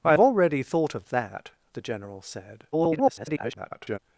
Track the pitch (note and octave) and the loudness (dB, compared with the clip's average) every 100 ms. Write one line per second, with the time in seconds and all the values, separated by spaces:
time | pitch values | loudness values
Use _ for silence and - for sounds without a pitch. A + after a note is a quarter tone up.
0 | D#3+ D#3 B3 A3 F3 C#3+ B2+ E3+ D3+ A2+ | 4 6 6 6 2 0 -2 -2 -2 -6
1 | - B2 G#2 G2 - _ _ - A2 G#2+ | -4 -4 -4 -12 -16 _ _ -14 -10 -10
2 | G2+ G2 - G#2 G2 G#2+ - D#3 E3 D#3 | -10 -16 -14 -16 -16 -20 -6 0 0 4
3 | C4+ - - D3+ - - - - - G#2 | 2 0 -6 -4 -6 -8 -14 -12 -8 -8
4 | _ | _